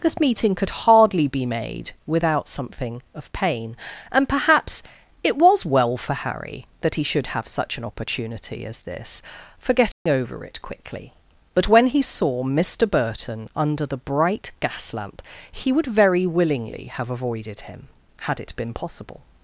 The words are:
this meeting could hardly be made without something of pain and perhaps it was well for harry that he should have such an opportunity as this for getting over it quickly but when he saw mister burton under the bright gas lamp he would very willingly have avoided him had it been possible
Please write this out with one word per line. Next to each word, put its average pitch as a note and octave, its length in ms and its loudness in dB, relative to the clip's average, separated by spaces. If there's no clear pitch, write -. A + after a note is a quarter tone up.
this - 180 2
meeting A#3 360 2
could - 160 -2
hardly G#3+ 560 6
be C3 180 -2
made A#2 460 -4
without D#3+ 400 0
something A#2+ 560 -6
of - 200 -14
pain A#2 420 -4
and C4+ 160 2
perhaps - 540 2
it C4+ 140 0
was F4+ 260 6
well B2+ 320 2
for A#2+ 200 -4
harry - 500 -8
that - 140 0
he - 80 -2
should - 240 0
have - 200 -4
such - 300 -2
an A#2+ 80 -8
opportunity A2+ 800 -8
as A2+ 160 -8
this - 400 -6
for - 140 -2
getting A#3 360 2
over C3 340 0
it - 200 -12
quickly - 500 -12
but F3+ 140 2
when A3+ 180 8
he C4 160 2
saw C3 400 0
mister C#3+ 460 2
burton A2+ 680 -2
under D3+ 300 -2
the C3+ 120 -8
bright D#3+ 600 -2
gas - 320 -4
lamp G#2 300 -10
he - 200 -2
would D4+ 160 2
very G3 400 4
willingly D3 680 0
have A#2+ 160 -6
avoided A#2 520 -6
him - 260 -16
had D3+ 200 -4
it - 160 -8
been A#2 160 -6
possible - 480 -8